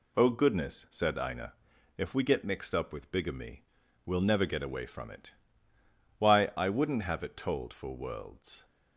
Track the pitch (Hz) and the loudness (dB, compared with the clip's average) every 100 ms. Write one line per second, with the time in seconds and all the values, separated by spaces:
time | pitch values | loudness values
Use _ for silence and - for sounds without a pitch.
0 | _ - 123 117 143 98 67 - - - | _ 4 4 6 4 4 -4 -8 -12 -2
1 | 80 71 65 60 58 _ _ _ _ - | 0 0 -4 -6 -12 _ _ _ _ -6
2 | 90 131 131 135 101 95 - 90 80 73 | -2 0 2 2 0 -4 -2 -2 -2 -10
3 | - 92 80 67 58 62 _ _ _ _ | -4 -2 -2 -6 -10 -14 _ _ _ _
4 | - 90 98 104 90 78 69 65 60 - | -4 2 2 2 2 -2 -4 -6 -8 -12
5 | 57 50 - _ _ _ _ _ _ _ | -14 -16 -20 _ _ _ _ _ _ _
6 | _ _ 104 104 101 - 92 107 151 127 | _ _ 6 8 6 0 0 0 0 0
7 | 92 80 76 - - 73 62 - 67 64 | -2 -4 -6 -6 -4 -4 -6 -10 -10 -8
8 | 64 53 50 - - - - _ _ | -8 -8 -12 -16 -16 -16 -18 _ _